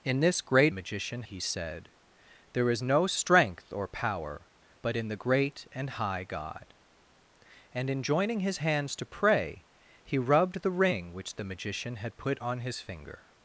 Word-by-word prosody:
In 130 -1 +1
this 175 +4 +5
great 135 +4 +6
magician 105 +6 -6
he 105 -4 -12
said, 85 -3 -4 0.6
"There 120 -1 +2
is 120 +1 +2
no 140 +7 +4
strength 175 - +4
or - - -4
power - - -5 0.3
but 115 0 -2
in 115 -1 -2
the 110 - -4
great 130 +6 +1
and 130 -1 -7
high 95 -4 -2
God"; - - -9 1.0
and 125 +2 -2
in 135 0 -2
joining 195 - +1
his 195 0 -1
hands 150 -2 0
to - - -7
pray - - +2 0.4
he - - -3
rubbed 155 +8 +3
the 195 - +1
ring 180 - +2
which 95 +1 -9
the 110 - -7
magician 100 +5 -6
had 115 +2 -8
put 140 -1 -3
on 120 +1 -3
his 120 -1 -5
finger. 80 -6 -13
125 Hz, 170 wpm, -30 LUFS, 105-150 Hz, 1.0 s, great